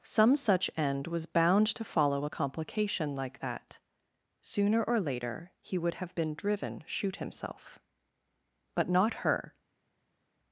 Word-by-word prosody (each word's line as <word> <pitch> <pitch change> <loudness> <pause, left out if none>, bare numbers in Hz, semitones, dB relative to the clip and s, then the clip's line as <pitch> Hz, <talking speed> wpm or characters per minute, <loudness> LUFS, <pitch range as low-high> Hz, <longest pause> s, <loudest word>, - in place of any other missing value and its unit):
Some 225 +5 +5
such 200 -10 +2
end 140 -2 0
was 170 -1 -3
bound 175 +6 +5
to 225 +2 -1
follow 145 -7 +1
a - - -1
complication 155 +2 -2
like 135 -1 -6
that. - - -7 0.6
Sooner 210 +3 +2
or 235 0 +2
later 135 - -4
he 185 - -3
would 170 0 0
have 185 -1 -8
been 160 -2 -1
driven 200 0 -3
shoot 195 +1 -2
himself" - - -9 0.9
"But - - +1
not 185 +5 +4
her." - - +1
175 Hz, 135 wpm, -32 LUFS, 150-205 Hz, 0.9 s, Some